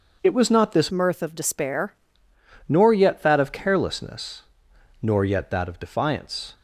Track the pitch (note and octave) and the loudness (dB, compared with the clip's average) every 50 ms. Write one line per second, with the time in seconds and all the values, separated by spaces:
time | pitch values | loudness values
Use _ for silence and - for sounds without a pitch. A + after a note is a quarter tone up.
0 | _ _ _ _ - F#3+ F#3+ B3+ A#3 - A3+ A3+ G#3+ G#3+ - E3 D3 - F#3+ F3+ | _ _ _ _ 0 2 4 4 2 4 4 2 2 2 2 0 0 0 -2 -2
1 | F3+ F3+ E3+ - F3 D#3 E3 E3+ D#3 - - - D3+ C3 C#3 D3 F#3 G#3 _ _ | -2 -2 -2 -4 -8 -10 -10 -6 -6 -6 -6 -6 -8 -6 -4 -6 -6 -6 _ _
2 | _ _ _ _ _ _ _ _ _ _ - - - - C#3 E3+ G#3+ A3+ A3+ F#3+ | _ _ _ _ _ _ _ _ _ _ -20 -20 -6 0 2 4 6 4 6 4
3 | G3 F3+ - - - D3+ D3+ C#3+ C3+ - - - - G3 G3 F3+ A#2 D#2 - - | 4 2 2 0 2 2 2 2 2 -2 -4 -6 -2 0 0 0 0 -2 -6 -8
4 | - - - A#2 - - - - _ _ _ _ _ _ _ _ _ _ _ _ | -12 -14 -14 -14 -14 -14 -16 -18 _ _ _ _ _ _ _ _ _ _ _ _
5 | - A2 G#2+ G2+ G2 G2 G2 F#2 F2+ _ G2 F#2 F2+ F2+ F2 - - - - A2+ | -2 0 2 2 2 2 0 -2 -2 _ -4 -4 -4 -6 -8 -14 -16 -8 -6 -4
6 | C3 D#3 C3+ F2+ - - - - - - - _ | -2 -2 -4 -6 -8 -12 -12 -12 -12 -14 -18 _